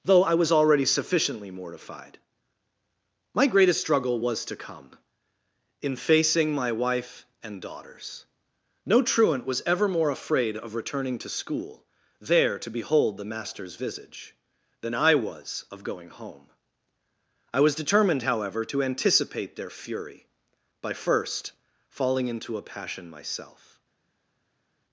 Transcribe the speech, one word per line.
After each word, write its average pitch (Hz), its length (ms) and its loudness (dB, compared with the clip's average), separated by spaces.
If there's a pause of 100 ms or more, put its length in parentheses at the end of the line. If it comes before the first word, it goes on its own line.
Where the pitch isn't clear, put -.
Though 185 200 6
I 170 100 2
was 170 180 2
already 151 340 6
sufficiently 127 640 -2
mortified, 82 640 -12 (1160)
my 240 100 6
greatest 190 360 6
struggle 131 380 2
was 117 280 -2
to 107 100 -8
come, 73 360 -14 (920)
in 135 140 -2
facing 156 580 4
my 127 160 0
wife 123 560 -2 (160)
and 104 180 -10
daughters. - 640 -14 (600)
No 220 180 4
truant 151 420 2
was 127 220 -2
ever 175 220 2
more 165 200 2
afraid 123 480 0
of 107 180 -10
returning 127 440 -4
to 101 100 -10
school, 92 520 -6 (400)
there 123 380 2
to 113 120 -8
behold 113 480 2
the 104 80 -8
master's 104 480 -8
visage, - 600 -10 (460)
than 117 120 -4
I 151 220 4
was 92 560 -4
of 98 100 -12
going 87 280 -8
home. 80 360 -14 (1080)
I 127 80 0
was 147 160 6
determined, 180 460 2
however, 113 440 -2
to 139 180 -2
anticipate 131 720 0
their 95 160 -8
fury, 87 560 -10 (520)
by 104 140 -6
first - 600 -2 (340)
falling 131 400 0
into 117 300 -4
a 98 40 -6
passion 90 460 -12
myself. - 720 -14 (1120)